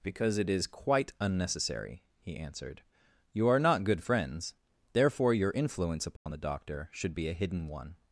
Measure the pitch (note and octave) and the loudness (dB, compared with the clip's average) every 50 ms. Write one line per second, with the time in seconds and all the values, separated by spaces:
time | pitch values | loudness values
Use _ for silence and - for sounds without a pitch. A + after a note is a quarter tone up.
0 | - G2 F#2 - A2+ A2+ G#2 G#2 G2+ F#2 F#2+ F#2 D#2+ - - - - C3+ C#3 C3+ | -4 -6 -2 0 0 2 2 2 2 2 2 0 0 -4 -6 -6 0 2 2 2
1 | C3+ - - _ G2+ G2 F#2+ F#2 F2+ F2 - - - - C#2 A1 G#1 G1+ A#1 F2+ | 2 -2 -4 _ 0 0 2 0 0 -2 -2 -4 -2 -4 -4 -6 -6 -8 -12 -16
2 | _ _ _ _ _ - D#2+ - D#2+ D2 - - C2+ C2 - - - _ _ _ | _ _ _ _ _ -10 -10 -8 -10 -10 -10 -10 -12 -12 -12 -14 -18 _ _ _
3 | _ _ _ _ _ _ _ G#2+ A2 A#2+ B2 C#3 D3+ E3 D#3+ G2+ G2 G#2 G#2 D#2+ | _ _ _ _ _ _ _ 2 4 4 4 6 6 4 4 4 2 2 0 0
4 | - - B2 A2+ D#2+ B1+ C#2 F2 - - - _ _ _ _ _ _ _ _ A#2 | 2 0 0 0 0 -2 -6 -8 -8 -10 -14 _ _ _ _ _ _ _ _ 4
5 | C3+ D3 - - C3 B2 A#2+ G#2+ F#2+ G2 - C3 D3+ C#3+ - - F2+ E2+ D#2+ D#2+ | 4 4 4 4 4 4 4 4 2 2 2 0 -2 -2 0 -2 -2 -2 0 -2
6 | - E2+ - - _ D#2 D2+ D2 D#2+ D2+ C#2+ C#2+ _ - D2+ C#2+ D2+ - - - | -4 -8 -8 -10 _ -10 -8 -4 -4 -4 -4 -4 _ -8 -8 -8 -8 -10 -8 -6
7 | - F#2 D#2 E2+ D#2+ D#2+ F2 E2 G2+ F2 F2+ F2 E2 D#2 D2+ C#2+ B1+ D2+ F2 _ | -6 -4 -2 -2 -2 -2 -2 -2 -2 -2 -2 -4 -4 -6 -8 -10 -10 -12 -16 _
8 | _ _ | _ _